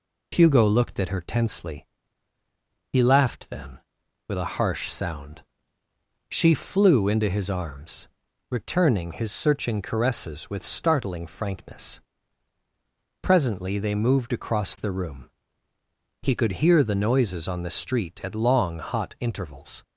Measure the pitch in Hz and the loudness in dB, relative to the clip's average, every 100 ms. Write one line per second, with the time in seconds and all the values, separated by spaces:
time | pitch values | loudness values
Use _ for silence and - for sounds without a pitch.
0 | _ _ _ - 165 135 107 110 117 - | _ _ _ 4 6 6 6 4 0 -2
1 | 92 95 - 120 117 - 82 76 _ _ | -2 -4 -2 -2 0 -2 -6 -12 _ _
2 | _ _ _ _ _ _ _ _ _ 127 | _ _ _ _ _ _ _ _ _ 2
3 | 123 139 131 - - 73 69 65 _ _ | 4 4 4 -2 -12 -12 -10 -16 _ _
4 | _ _ - 92 92 - 104 87 - - | _ _ -6 -4 -4 -2 -2 -2 -6 -4
5 | 90 78 71 76 _ _ _ _ _ _ | -6 -6 -12 -18 _ _ _ _ _ _
6 | _ _ _ - 165 160 - 190 202 127 | _ _ _ 2 4 2 0 4 6 6
7 | 98 110 104 101 92 92 82 71 73 - | 4 2 0 0 -2 -2 -4 -8 -12 -12
8 | - _ _ _ _ 123 - 180 170 104 | -14 _ _ _ _ -6 -2 2 4 2
9 | 85 - 113 - - 143 - 107 - 113 | -2 -4 -2 0 0 0 0 -2 -2 0
10 | 120 - - 78 - 98 - - 165 151 | 0 0 -4 -6 -6 -4 0 0 2 0
11 | 101 85 85 - 101 95 - - - - | 0 -6 -8 -6 -4 -4 -10 -8 -8 -8
12 | _ _ _ _ _ _ _ _ _ _ | _ _ _ _ _ _ _ _ _ _
13 | _ _ - 185 131 92 92 101 104 104 | _ _ 2 4 4 -2 -4 -2 0 0
14 | 117 135 120 120 - 110 101 - 107 92 | 2 0 0 -6 -2 -2 -2 -4 -4 -4
15 | 85 71 64 _ _ _ _ _ _ _ | -6 -8 -16 _ _ _ _ _ _ _
16 | _ _ - 120 110 90 165 170 110 98 | _ _ -2 0 -2 2 4 4 4 2
17 | 107 131 110 87 82 90 87 - - 127 | 2 2 0 -2 -4 -4 -2 -2 -2 -2
18 | 85 - 101 107 117 131 90 82 - 113 | -2 -8 -8 -2 2 2 0 -4 -6 -6
19 | 92 - 120 104 87 69 - - _ | -6 -4 -6 -4 -8 -10 -12 -14 _